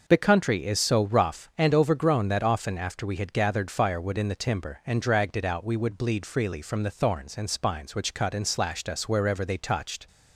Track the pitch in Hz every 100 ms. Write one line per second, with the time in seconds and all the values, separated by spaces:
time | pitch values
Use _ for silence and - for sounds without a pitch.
0 | _ 175 - 202 160 98 82 101 - 117
1 | 101 113 85 - - - 160 151 151 143
2 | 160 139 98 101 110 113 - 92 90 -
3 | 101 92 95 - 104 104 92 - 104 85
4 | 92 101 104 95 - 104 78 71 - 120
5 | 123 107 101 110 92 85 101 117 117 101
6 | 120 107 - 139 104 80 - 107 104 -
7 | 127 82 69 - 107 - 110 78 71 104
8 | - - 98 104 101 - 104 - - 82
9 | - 110 101 98 92 92 - 92 - -
10 | - _ _